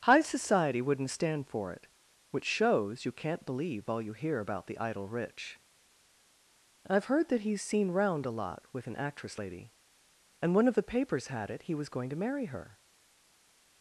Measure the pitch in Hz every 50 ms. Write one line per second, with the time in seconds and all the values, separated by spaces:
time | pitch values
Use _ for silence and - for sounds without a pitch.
0 | - 240 254 311 302 - - 262 - - 220 185 160 143 123 120 127 139 143 131
1 | 135 131 - - 175 160 156 147 135 - - 113 98 92 85 - - - _ _
2 | _ _ _ _ _ _ - 135 - - - - 214 240 214 127 104 98 113 -
3 | - 123 - - - 156 165 - - - 131 127 160 185 123 104 - - 113 117
4 | 113 104 110 - 156 160 156 117 104 104 104 90 - - - - 113 113 107 101
5 | 98 95 113 120 107 - - - - - - - _ _ _ _ _ _ _ _
6 | _ _ _ _ _ _ _ _ _ _ _ _ _ _ _ _ _ - 190 202
7 | - - 262 311 330 - 262 233 202 214 208 196 - - - 208 202 185 175 190
8 | 208 202 170 147 127 127 113 113 101 90 82 - - - - 127 117 127 110 -
9 | 139 143 - - - 107 - - 104 95 87 87 107 113 _ _ _ _ _ _
10 | _ _ _ _ _ _ _ _ - 170 180 202 233 254 233 214 185 - - 247
11 | 285 - 170 131 - - 135 113 104 98 110 - - - 165 147 147 - - 135
12 | 123 127 143 160 196 247 277 285 254 160 127 92 78 - 104 _ _ _ _ _
13 | _ _ _ _ _ _ _ _ _ _ _ _ _ _ _ _